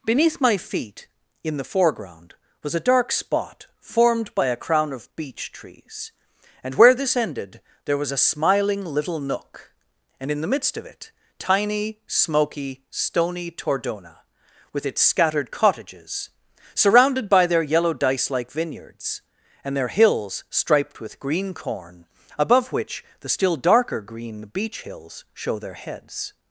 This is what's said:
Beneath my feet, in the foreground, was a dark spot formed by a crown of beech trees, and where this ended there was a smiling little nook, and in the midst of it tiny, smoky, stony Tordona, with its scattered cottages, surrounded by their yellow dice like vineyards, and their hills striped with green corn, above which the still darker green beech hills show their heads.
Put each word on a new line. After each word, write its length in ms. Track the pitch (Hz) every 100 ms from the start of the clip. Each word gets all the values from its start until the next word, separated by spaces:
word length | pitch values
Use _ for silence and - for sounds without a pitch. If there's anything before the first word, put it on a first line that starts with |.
Beneath 380 | - 240 320 -
my 160 | 254 202
feet, 480 | - 175 110 - - _ _ _
in 140 | 160 147
the 120 | 131
foreground, 640 | 190 170 113 95 82 87 - _ _
was 100 | 147
a 60 | 160
dark 320 | 247 254 247
spot 560 | - - 139 90 - - _
formed 540 | - - 233 233 214
by 140 | - 131
a 80 |
crown 380 | 120 - 156 156
of 220 | 131 -
beech 360 | - 147 - -
trees, 600 | - 98 90 _ - - _ _ _ _ _
and 100 | 131
where 220 | 139 233
this 200 | 247 185
ended 460 | 240 220 117 98 104 _ _
there 140 | - 143
was 120 | 139
a 60 | 135
smiling 680 | - 151 160 202 202 202
little 360 | 185 143 151 160
nook, 540 | 139 131 _ - - _ _ _ _ _
and 120 | 135
in 100 | 147
the 60 | 165
midst 280 | 269 -
of 120 | - 87
it 240 | - - _ _ _
tiny, 640 | - 190 208 214 214 214 _
smoky, 760 | - - 151 151 151 139 131 _
stony 600 | - - 175 170 175 170
Tordona, 720 | - - 135 123 104 87 - _ _ _ _ _
with 140 | 143 139
its 160 | -
scattered 480 | - - 160 151 135
cottages, 760 | - 214 143 101 90 - - - _ _ _ -
surrounded 560 | - 202 226 269 262 208
by 160 | 190
their 180 | 175 170
yellow 300 | 151 160 170
dice 380 | 143 135 135 -
like 180 | 131 123
vineyards, 720 | 151 170 113 78 _ - - _ _ _ _
and 140 | 139 139
their 120 | 123
hills 540 | 185 220 123 104 - -
striped 500 | - - 151 143 -
with 200 | 110 -
green 340 | 135 165 196
corn, 520 | - 135 104 87 90 - _ _ -
above 340 | 147 254 226
which 320 | 131 110 - _ _
the 100 | -
still 260 | - 190
darker 460 | 156 165 226 240 120
green 480 | 104 113 117 107 104
beech 300 | 185 214 -
hills 440 | 101 87 80 - -
show 240 | - - 107
their 160 | 98
heads. 580 | 90 - - - - - _ _